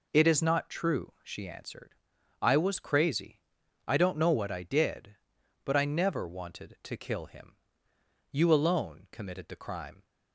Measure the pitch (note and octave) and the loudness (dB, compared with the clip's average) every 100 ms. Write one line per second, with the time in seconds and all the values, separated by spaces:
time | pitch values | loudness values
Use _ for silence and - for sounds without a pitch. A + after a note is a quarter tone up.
0 | _ D3+ D#3 D#3 D#3+ E3 - - E3 C3+ | _ 4 6 4 2 0 -2 -4 0 0
1 | - _ - - F#2+ E2+ - - - _ | -4 _ -12 -10 -8 -10 -14 -16 -18 _
2 | _ _ _ _ G#2+ C#3+ F#3 F#3+ - D3 | _ _ _ _ 2 4 2 -4 0 2
3 | E3 A#2+ - - _ _ _ _ - C#3+ | 2 -2 -10 -20 _ _ _ _ -2 2
4 | F#3 F3 E3 C3 G2+ F#2 F2+ C#3 C3+ - | 2 2 2 2 0 -4 0 0 0 -2
5 | G2 - _ _ _ _ - C#3 C#3+ D3+ | -14 -20 _ _ _ _ -2 0 2 0
6 | F#3+ C#3+ F2 F2+ F2 - E2+ - - A#2+ | 0 -2 -6 -8 -10 -10 -16 -16 -10 -10
7 | - G2+ D#2 - - _ _ _ _ _ | -4 -6 -6 -14 -20 _ _ _ _ _
8 | _ _ _ C#3 E3 D3+ D#3 F3+ F#2 C#2+ | _ _ _ 2 6 6 4 0 -2 -10
9 | - - G2 F2+ F2 F2+ - F2+ D2+ E2 | -18 -10 -8 -8 -10 -12 -8 -8 -8 -14
10 | _ _ _ | _ _ _